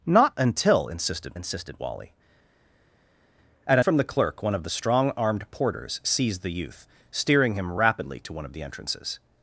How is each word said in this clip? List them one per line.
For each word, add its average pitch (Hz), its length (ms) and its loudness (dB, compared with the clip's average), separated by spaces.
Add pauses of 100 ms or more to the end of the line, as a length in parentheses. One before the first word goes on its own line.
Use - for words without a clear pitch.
'Not 214 320 6
until" 123 520 2 (100)
insisted - 440 -6
insisted 85 380 -10
Wally. 55 340 -8 (1500)
At 135 120 6
a 123 60 6
from 165 160 4
the 139 80 4
clerk 104 400 -2
one 104 140 0
of 85 80 -4
the 82 60 -8
strong 131 480 2
armed 107 340 0
porters 95 500 -4
seized 107 420 -2
the 92 80 -4
youth, 82 360 -8 (240)
steering 135 440 2
him 90 160 -4
rapidly 87 480 0
to - 140 -14
one 76 120 -8
of 67 80 -14
the 76 100 -10
entrances. - 560 -10 (240)